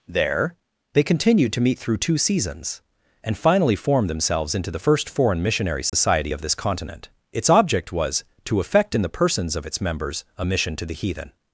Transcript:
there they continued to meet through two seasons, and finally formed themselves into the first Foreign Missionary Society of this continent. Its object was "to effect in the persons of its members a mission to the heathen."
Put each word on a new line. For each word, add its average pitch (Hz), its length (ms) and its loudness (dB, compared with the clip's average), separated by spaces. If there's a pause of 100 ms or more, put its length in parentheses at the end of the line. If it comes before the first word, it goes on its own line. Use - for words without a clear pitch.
there 87 480 0 (380)
they 147 100 4
continued 170 500 4
to 123 80 -2
meet 123 180 2
through 113 180 -2
two 160 200 0
seasons, 95 640 -4 (420)
and 107 140 -2
finally 165 380 4
formed 127 340 0
themselves 80 460 -2
into 95 160 -4
the 92 80 -8
first 151 320 0
Foreign 98 340 0
Missionary 90 400 -2
Society 80 500 0
of 71 100 -6
this 78 140 -4
continent. 92 540 -6 (240)
Its - 160 0
object 160 420 4
was 78 320 -2 (220)
"to 101 160 0
effect 202 340 2
in 113 60 2
the 90 80 0
persons 87 460 -2
of 76 100 -6
its - 160 -8
members 78 420 -4 (140)
a 90 80 -4
mission 90 320 -2
to 82 100 -8
the 80 80 -8
heathen." 76 380 -6 (240)